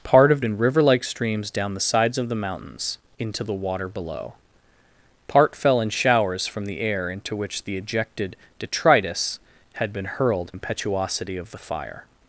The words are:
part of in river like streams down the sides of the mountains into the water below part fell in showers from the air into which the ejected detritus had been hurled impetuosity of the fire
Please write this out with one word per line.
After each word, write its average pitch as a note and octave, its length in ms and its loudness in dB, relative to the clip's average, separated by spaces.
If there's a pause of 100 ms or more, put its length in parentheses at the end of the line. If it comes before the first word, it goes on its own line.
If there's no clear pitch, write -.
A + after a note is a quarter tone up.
part C#3 280 8
of C#3 120 2
in G#2+ 140 0
river C3 240 4
like C3 220 6
streams G#2+ 480 -4
down G2+ 240 -4
the F#2+ 60 -6
sides A#2 360 2
of B2 120 -4
the A#2 60 -2
mountains E2+ 640 -6 (220)
into A2+ 240 -6
the G#2 100 -4
water F#2+ 360 -4
below E2 460 -8 (920)
part D3 280 4
fell C3 260 4
in A2 80 0
showers G#2 580 2
from G#2 180 -8
the F#2+ 160 -6
air G2 300 -2
into F#2+ 240 -8
which - 280 -6
the G2 140 -6
ejected G#2+ 600 -4 (220)
detritus - 800 2 (340)
had G#2+ 200 -4
been G2 120 -6
hurled G2 460 0
impetuosity F#2+ 880 -4
of F2 140 -8
the - 80 -14
fire - 460 -8 (240)